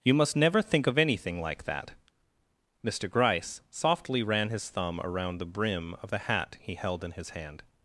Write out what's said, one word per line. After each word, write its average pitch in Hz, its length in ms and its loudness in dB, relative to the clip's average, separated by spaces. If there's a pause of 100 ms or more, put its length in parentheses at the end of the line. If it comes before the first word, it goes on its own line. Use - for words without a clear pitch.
"You 127 120 6
must 147 200 4
never 170 280 6
think 147 240 2
of 131 100 2
anything 113 420 0
like 80 260 -4
that." 73 280 -6 (880)
Mister 107 280 -2
Gryce 113 500 2 (100)
softly 135 540 0
ran 107 240 0
his 110 220 -6
thumb 87 340 -2
around 90 380 -4
the 85 120 -8
brim 92 520 -2
of - 80 -8
the 101 180 -4
hat 104 320 -2
he - 140 -10
held 90 280 -4
in 87 100 -8
his 82 180 -12
hand. 76 340 -12 (200)